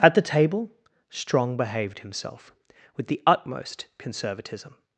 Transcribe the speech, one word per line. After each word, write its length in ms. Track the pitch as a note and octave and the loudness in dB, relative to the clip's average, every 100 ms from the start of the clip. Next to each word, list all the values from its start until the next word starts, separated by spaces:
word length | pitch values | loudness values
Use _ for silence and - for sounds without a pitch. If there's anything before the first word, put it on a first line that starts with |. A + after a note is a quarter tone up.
At 140 | D#3+ | 8
the 60 | F3+ | 6
table 500 | F3 D3+ D#3 G3 A3+ _ _ _ _ | 2 2 2 2 -6 _ _ _ _
Strong 460 | - - C3+ B2 B2 | -12 0 0 2 -2
behaved 420 | A2+ A2 G2+ G2+ | -2 -2 -4 -8
himself 520 | G#2 F#2+ - - - _ _ _ _ - | -12 -10 -10 -14 -20 _ _ _ _ -10
with 80 | |
the 160 | B2 C#3+ | -6 0
utmost 640 | - F3 - B2+ - - - - | 4 2 0 -10 -12 -16 -18 -14
conservatism. 800 | B2+ G#2+ A2 G2 - G#2+ - _ _ | -12 -8 -8 -8 -10 -14 -14 _ _